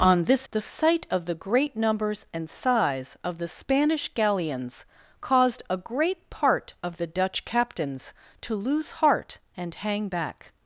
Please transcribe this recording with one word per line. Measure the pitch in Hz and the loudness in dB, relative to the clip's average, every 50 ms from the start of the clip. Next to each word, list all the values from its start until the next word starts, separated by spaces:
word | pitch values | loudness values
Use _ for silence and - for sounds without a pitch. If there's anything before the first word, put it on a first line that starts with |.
On | 180 185 180 175 165 | 8 6 6 6 6
this | 180 262 247 - - | 4 4 2 2 -4
the | - 220 | -4 -4
sight | - - - - 311 320 339 330 - - | -4 -4 -2 2 4 4 4 2 0 -2
of | 190 180 165 | -2 -2 -2
the | 170 170 | -4 -6
great | 165 - 196 220 254 294 294 _ | -6 -4 0 2 2 2 0 _
numbers | 220 226 220 220 202 214 208 214 - - _ | 0 0 0 0 0 0 -2 -2 -4 -8 _
and | - 165 160 | -8 -8 -8
size | 156 - - - 254 247 233 180 147 135 135 131 - - _ - | -8 -10 -4 0 0 2 2 2 2 0 -2 -6 -10 -14 _ -6
of | 180 170 165 | -6 -4 -4
the | 170 | -6
Spanish | 170 - - - - 269 277 294 302 320 - - - _ | -6 -8 -12 -2 0 2 4 4 2 2 0 -2 -6 _
galleons | 226 214 208 202 190 170 156 139 127 127 123 - - - _ _ - - _ _ _ | 2 2 2 2 2 0 -2 -2 -4 -6 -8 -10 -12 -18 _ _ -20 -20 _ _ _
caused | - - 262 254 254 254 226 - - _ | -2 2 4 4 4 4 2 -4 -4 _
a | 190 | -4
great | 185 - - 233 269 311 349 381 _ _ _ | -4 -4 -6 -2 0 0 0 -2 _ _ _
part | - - - 269 190 143 - - - _ - | -6 2 2 4 4 2 -2 -10 -14 _ -8
of | 180 175 | -8 -4
the | - 170 | -4 -6
Dutch | 160 _ 185 185 190 - - - | -4 _ 0 0 0 -2 -6 -8
captains | - - 240 240 233 - - 151 139 135 131 - - - _ - - _ _ | 0 0 0 0 0 -2 -4 -4 -2 -4 -8 -10 -14 -16 _ -20 -20 _ _
to | - - 113 | -6 -4 -4
lose | 101 202 254 294 311 302 - - - | -2 0 0 0 0 -2 -4 -4 2
heart | 320 302 226 139 - - - - _ _ _ | 4 4 4 2 -2 -8 -16 -18 _ _ _
and | - 175 175 - | -8 -8 -8 -8
hang | - - 214 208 208 214 | -6 -4 -2 -2 -2 -4
back. | 190 180 175 156 127 - _ - - _ _ _ | -4 -4 -4 -4 -4 -8 _ -20 -20 _ _ _